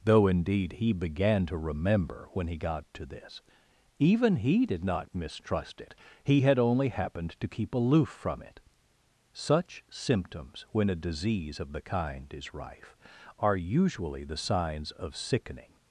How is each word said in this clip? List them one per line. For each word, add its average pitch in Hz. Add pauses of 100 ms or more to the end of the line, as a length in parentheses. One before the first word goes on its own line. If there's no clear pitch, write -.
Though 107
indeed 92
he 113
began 92
to 87
remember, 80
when 90
he 82
got 78 (100)
to 95
this, - (580)
even 208
he 160
did 85
not 87
mistrust -
it; - (300)
he 143
had 131
only 123
happened 90
to 113
keep -
aloof 127
from -
it. - (720)
Such -
symptoms, -
when 104
a 92
disease 82
of 73
the 71
kind 71
is -
rife, - (400)
are 104
usually 90
the 73
signs 78
of -
sickening. - (160)